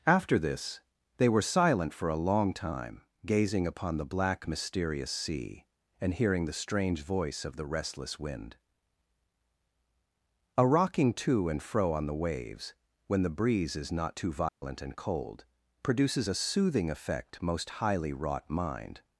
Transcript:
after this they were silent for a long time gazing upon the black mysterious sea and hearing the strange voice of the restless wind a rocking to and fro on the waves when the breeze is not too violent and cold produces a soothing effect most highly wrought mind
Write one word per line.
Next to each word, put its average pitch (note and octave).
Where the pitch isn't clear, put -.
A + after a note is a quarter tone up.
after D#3+
this D2
they B2+
were A2
silent A#2
for E2+
a D#2+
long G2
time B1
gazing G2+
upon E2
the D2+
black F#2
mysterious D#2
sea A1+
and F#2
hearing F#2
the D2+
strange F#2
voice D#2+
of C#2
the D#2
restless D2
wind A#1+
a B2+
rocking D3+
to F#2
and D2+
fro F#2+
on D2+
the D2
waves C2
when G2
the F2+
breeze G2
is D2
not E2
too F2+
violent D2
and C2+
cold B1+
produces C3+
a F#2+
soothing C#3
effect -
most E2+
highly F#2
wrought C#2
mind C#2+